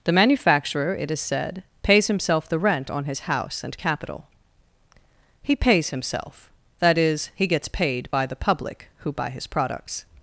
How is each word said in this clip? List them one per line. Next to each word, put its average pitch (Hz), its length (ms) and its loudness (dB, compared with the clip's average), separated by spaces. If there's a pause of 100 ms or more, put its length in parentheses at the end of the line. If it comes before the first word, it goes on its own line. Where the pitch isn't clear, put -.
The - 80 2
manufacturer, 175 840 2
it 147 160 -6
is 156 100 -4
said, 143 420 -6 (200)
pays 208 240 6
himself 180 420 0
the 160 100 0
rent 160 320 0
on 139 160 -4
his 139 160 -6
house - 440 -4
and 127 120 -10
capital. - 500 -6 (1160)
HE 285 140 0
PAYS 185 340 4
HIMSELF; - 600 -8 (300)
that 170 180 6
is, 156 360 0
he 190 120 0
gets 165 220 0
paid 127 420 -2
by 135 160 0
the 131 100 -8
public - 520 -2 (120)
who 147 120 -4
buy 127 180 -4
his 131 160 -10
products. - 600 -4 (160)